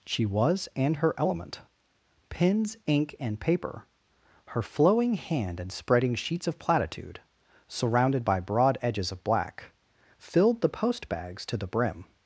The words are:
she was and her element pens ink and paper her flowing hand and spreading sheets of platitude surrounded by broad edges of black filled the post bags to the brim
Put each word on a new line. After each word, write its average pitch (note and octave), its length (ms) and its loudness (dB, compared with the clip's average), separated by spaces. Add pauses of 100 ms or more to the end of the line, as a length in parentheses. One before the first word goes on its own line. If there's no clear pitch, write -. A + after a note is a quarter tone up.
she - 200 0
was A2+ 500 0
and C#3+ 220 0
her D#3 200 2
element - 440 -4 (680)
pens G#3 480 2 (100)
ink D3 320 2
and A2 200 -4
paper - 460 -2 (600)
her - 140 -2
flowing A3+ 540 2
hand G#2 440 -2
and F#2 120 -8
spreading B2 440 2
sheets - 320 -4
of E3+ 120 -4
platitude F2 600 -2 (480)
surrounded B2 580 2
by F#2+ 140 2
broad A#2+ 420 2
edges G#2 300 -2
of F#2 120 -12
black G2 500 -2 (440)
filled A3+ 440 2
the D#3+ 80 2
post - 380 -4
bags F2+ 380 -8
to - 120 -4
the G2 100 -6
brim F#2+ 380 -2 (200)